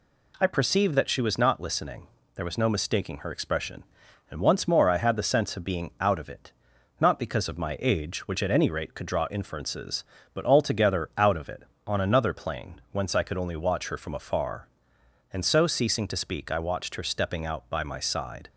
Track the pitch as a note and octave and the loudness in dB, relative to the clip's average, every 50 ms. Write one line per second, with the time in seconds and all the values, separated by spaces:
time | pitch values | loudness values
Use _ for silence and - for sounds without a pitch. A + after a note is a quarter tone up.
0 | _ _ _ _ _ _ - - G3 F#3 - - B2+ - - G3 G3+ F#3 C#3+ C3+ | _ _ _ _ _ _ 0 0 0 2 4 2 0 2 2 2 2 4 4 2
1 | - - - C3 A#2+ A2 F#2+ - A#2+ C3 A#2+ - F2 D#2+ - - E2 C#2+ A#1+ - | 2 2 0 0 0 0 2 4 4 4 2 0 -4 -4 -4 -4 -6 -8 -10 -12
2 | - - _ _ _ _ _ - F2+ F2 - A2+ A2+ A2+ G#2+ G2 - - - G2+ | -14 -20 _ _ _ _ _ -6 -6 -4 0 0 2 2 2 0 0 0 0 0
3 | F2 - D2+ - - F2 - - - _ E2+ D#2 - - - G1+ - _ _ _ | 0 -2 -10 -8 -8 -8 -8 -8 -2 _ -2 -2 -2 -4 -12 -14 -18 _ _ _
4 | - - - _ _ _ - D#2 F2+ D3+ F#3+ F#3+ - - E3+ D#3+ A2+ F#2 F2 F2 | -20 -20 -20 _ _ _ -6 2 2 4 4 4 2 4 4 6 6 6 4 4
5 | A#2 A#2 A2+ G#2+ G2 - - A#2 G#2 - - F#2+ E2+ G2 F#2 F2 E2+ - - _ | 4 2 2 2 -2 0 0 0 0 0 -4 -6 -4 -2 -2 -2 -4 -6 -6 _
6 | - G2+ G2 E2 D2 - C2 - _ - _ _ _ _ _ _ _ _ _ _ | 0 0 2 0 -2 -12 -14 -16 _ -20 _ _ _ _ _ _ _ _ _ _
7 | D3+ F3+ F3 - B2 - - A2 - - D2+ E2 E2 D2+ D2 - - C3 G#2 D#2+ | 2 2 2 2 -4 -2 -2 -2 -2 -2 -4 -4 -4 -4 -4 0 2 2 2 2
8 | D2+ E2 F#2 - - - F#2+ - G#2 F2+ G#2+ D3+ E3+ G#2 D#2 D#2 D#2+ - _ - | 0 -6 -8 -8 -6 -6 -4 -2 0 2 2 4 2 2 0 -2 -6 -8 _ -10
9 | F#2+ - F#2+ E2+ D#2+ - - G#2 F#2 - - D2+ C2+ - - D2+ G#1+ G1+ - - | -6 -2 0 0 0 0 -2 -6 -6 -6 -8 -8 -6 -8 -8 -8 -8 -8 -8 -8
10 | - _ - - - _ _ F#2+ - A2+ C3+ D3+ C#3+ - A#2 G2+ G#2+ G2+ F#2 F2 | -10 _ -20 -20 -20 _ _ -4 4 6 6 6 6 4 2 4 4 4 4 2
11 | D#2 - _ - G#2 G#2 F#2 D#2+ C#2+ - - - - _ _ _ _ G#2+ G#2 G2 | -2 -4 _ 4 4 4 4 2 -4 -10 -14 -14 -16 _ _ _ _ -4 -2 0
12 | F#2+ F#2+ A#2 C3 A#2+ G2 - - - - D2+ B1 G1+ - E2+ - - _ - G2 | 2 4 4 4 4 2 -2 -2 -6 -6 -6 -6 -10 -14 -16 -18 -20 _ -4 -4
13 | G2 F2+ - F#2 F2 - - F#2 F2+ F2 E2 D#2 D#2+ F2+ F2 E2 - - D#2 - | -2 0 0 0 0 0 -2 -2 -2 -4 -4 -2 0 0 0 0 -4 -8 -8 -8
14 | - - D2 - - - - E2 C#2+ B1 G#1 - - _ _ _ _ _ _ _ | -8 -8 -8 -8 -4 -2 -2 -2 -2 -2 -6 -10 -12 _ _ _ _ _ _ _
15 | _ _ _ _ _ _ - F#2+ F2+ - - D#3 E3+ E3 - - B2+ A2 - - | _ _ _ _ _ _ -6 -4 -2 2 4 4 4 2 2 0 0 0 0 -2
16 | G#2 - - - - - F#2 C#2+ C#2 - - E2 E2 F2 F2+ - - - - - | -2 -4 -4 -6 -4 -6 -6 -8 -4 -4 -4 -2 0 -2 -2 -4 -4 -8 -8 -6
17 | F2 - - - F2+ - - D#2+ D#2+ D#2+ D#2 C#2+ - _ - D#2+ D2+ C#2+ C2+ C2 | -6 -6 -2 -2 -2 -2 -2 -4 -2 -4 -4 -6 -6 _ -4 -4 -4 -4 -6 -6
18 | - - - D#2 C2+ A#1+ A1+ A1 - - _ | -6 -4 -4 -4 -4 -6 -12 -14 -16 -18 _